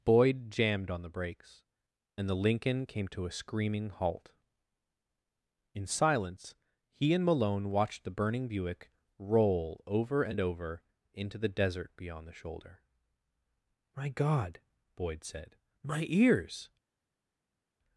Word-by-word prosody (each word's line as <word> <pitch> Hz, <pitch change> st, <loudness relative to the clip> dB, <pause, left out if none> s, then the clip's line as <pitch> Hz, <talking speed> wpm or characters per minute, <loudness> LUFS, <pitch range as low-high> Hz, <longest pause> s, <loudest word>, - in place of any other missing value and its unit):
Boyd 120 Hz, +1 st, +6 dB
jammed 105 Hz, -3 st, +1 dB
on 90 Hz, -1 st, -5 dB
the 85 Hz, -, -12 dB
brakes 90 Hz, 0 st, -9 dB, 0.5 s
and 100 Hz, -1 st, -3 dB
the 95 Hz, -, 0 dB
Lincoln 115 Hz, +6 st, +1 dB
came 105 Hz, -5 st, -5 dB
to 90 Hz, 0 st, -7 dB
a 90 Hz, -, -6 dB
screaming 105 Hz, 0 st, -3 dB
halt. 90 Hz, -3 st, -4 dB, 1.4 s
In 100 Hz, -, -6 dB
silence 100 Hz, -, +1 dB, 0.3 s
he 145 Hz, +3 st, +2 dB
and 180 Hz, +1 st, +3 dB
Malone 105 Hz, -, +2 dB
watched 105 Hz, +1 st, 0 dB
the 90 Hz, -, -9 dB
burning 120 Hz, +5 st, 0 dB
Buick 95 Hz, -5 st, -6 dB, 0.3 s
roll 100 Hz, -6 st, +2 dB
over 115 Hz, +8 st, +1 dB
and 110 Hz, -3 st, -4 dB
over 85 Hz, -2 st, -3 dB, 0.3 s
into 100 Hz, +2 st, -7 dB
the 110 Hz, 0 st, 0 dB
desert 95 Hz, -2 st, -1 dB
beyond 85 Hz, -3 st, -12 dB
the 85 Hz, -, -16 dB
shoulder. -, -, -13 dB, 1.1 s
"My 135 Hz, +2 st, -5 dB
God," 140 Hz, -, 0 dB, 0.4 s
Boyd 80 Hz, -3 st, -6 dB
said. -, -, -11 dB, 0.3 s
"My 160 Hz, +2 st, -2 dB
ears!" 230 Hz, +9 st, +4 dB
105 Hz, 125 wpm, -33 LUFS, 90-125 Hz, 1.4 s, Boyd